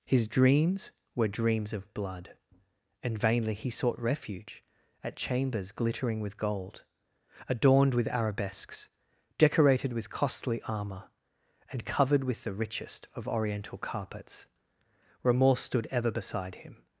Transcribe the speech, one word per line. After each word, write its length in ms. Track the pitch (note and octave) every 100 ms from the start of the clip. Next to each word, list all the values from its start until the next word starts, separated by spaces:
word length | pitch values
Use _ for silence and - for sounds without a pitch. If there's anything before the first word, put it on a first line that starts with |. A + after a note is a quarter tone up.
His 220 | - B2+ A2
dreams 640 | B2+ B2+ C#3+ E3 F#3+ - _ _
were 120 | B2 A2
dreams 460 | G#2 A2+ A2 G#2+
of 200 | G#2+ -
blood, 420 | - F#2+ F#2 - - _ _ _ _ _ _
and 140 | A#2+ A2
vainly 360 | A2+ A#2 A2
he 160 | G#2 B2+
sought 300 | - B2 -
refuge 640 | A#2 C#3+ - F#2 - - _ _ _ _
at 120 | B2
chambers 560 | - - B2+ C3+ A2+ F#2+
glittering 480 | - A#2 - B2+ A2
with 180 | G#2 -
gold, 460 | G#2+ G#2 F#2 - _ _ _ _ _ - -
adorned 440 | A#2+ C#3 C3+ C#3
with 140 | B2 A2
arabesques, 840 | B2 A2 G#2 G2 - - - - _ _ _ _ -
decorated 560 | D3+ - C#3+ C3 C3
with 160 | A#2+ G#2+
costly 520 | - C#3 - - A#2
armour 460 | - G#2+ G2+ F#2+ - _ _ _ _ _ _
and 140 | B2
covered 380 | - - C3+ C#3+
with 200 | C3 A#2
the 100 | A2
richest 540 | G2 A2+ - - - -
of 120 | - A2+
Oriental 500 | A2+ G#2+ G#2 G2+ G2
carpets, 720 | - G#2+ G2 - - - - _ _ _ _ _ _ _
remorse 380 | B2+ B2 C3+ B2
stood 260 | - B2 A2
ever 220 | B2+ A#2
beside 440 | A2 - G2+ F#2
him. 280 | - - A2 _ _